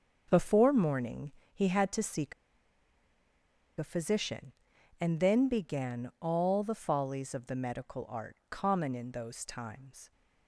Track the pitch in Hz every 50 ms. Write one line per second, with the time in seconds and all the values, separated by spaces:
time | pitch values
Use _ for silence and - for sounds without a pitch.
0 | _ _ _ _ _ - 180 175 - - 214 208 233 269 294 240 180 151 139 131
1 | 123 113 123 131 135 147 - - _ _ _ - 202 190 180 202 196 196 - 220
2 | 214 - - 165 147 - - _ _ _ _ _ _ _ _ _ _ _ _ _
3 | _ _ _ _ _ _ _ _ _ _ _ _ _ _ _ - 151 - - 180
4 | 156 - 208 208 - - 110 - - 131 _ _ _ _ _ _ _ _ - _
5 | 175 170 165 151 180 190 208 240 269 262 247 220 165 - 156 139 131 123 123 120
6 | 120 - _ _ - 165 170 170 175 185 190 202 208 208 220 - - - 151 143
7 | 139 135 135 135 135 - - 131 120 - 131 127 127 123 120 127 127 - - 127
8 | - - - 113 107 - - _ _ _ - - - 196 196 180 160 139 127 120
9 | 120 123 123 123 117 117 123 - - - - 127 117 110 107 131 135 131 - -
10 | - - _ _ _ _ _ _ _